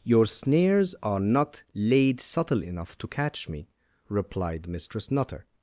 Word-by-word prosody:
"Your 115 -1 +6
snares 185 - +3
are 100 -2 0
not 140 +9 +1
laid 130 +5 +4
subtle 165 +4 +1
enough 85 -1 -10
to - - -9
catch 150 +1 -3
me," 75 -3 -10 0.4
replied 90 -4 -4
Mistress 100 +6 -6
Nutter. 135 -1 -2
115 Hz, 140 wpm, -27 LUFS, 90-145 Hz, 0.4 s, Your